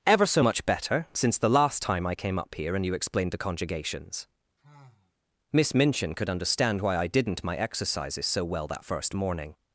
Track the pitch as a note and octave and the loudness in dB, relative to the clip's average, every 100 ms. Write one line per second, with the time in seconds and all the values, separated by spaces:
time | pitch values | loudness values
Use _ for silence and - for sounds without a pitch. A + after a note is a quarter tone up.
0 | - G3+ G3+ E3 A#2+ - - F#2 - C#3 | 6 6 6 6 4 4 0 -2 0 -2
1 | D#3+ - B2 - A2 C3 D3 - - F2+ | -2 0 0 2 4 4 2 0 -2 -2
2 | F2+ F2+ G2+ F#2+ - - D#2 F#2+ F#2 F2+ | -2 -2 -2 -4 -4 -6 -4 -2 -2 -2
3 | - G2+ F2+ - G2 F2 E2+ E2 D2+ D2 | -2 -2 -2 -4 -6 -4 -4 -4 -6 -8
4 | E2 - - _ _ _ D3 C#3+ C3+ _ | -10 -14 -14 _ _ _ _ -20 -20 _
5 | _ _ _ _ _ D3 D3 B2+ C#3+ - | _ _ _ _ _ 2 4 4 4 2
6 | E2 E2 F#2+ F2+ F2+ - A#2+ G2+ G2+ F2 | -4 -2 -2 -2 -2 0 2 2 0 0
7 | F2 C3 A2 F2 F2 E2 A2 - F#2 F2 | 2 2 0 -2 -4 -4 -4 -4 -4 -4
8 | C#2+ - - G2+ F2 E2+ D2+ D2 - D#2+ | -6 -6 -4 -2 -2 -4 -4 -8 -6 -6
9 | - G2 F#2+ E2+ D2+ - _ | -4 -2 -2 -2 -6 -14 _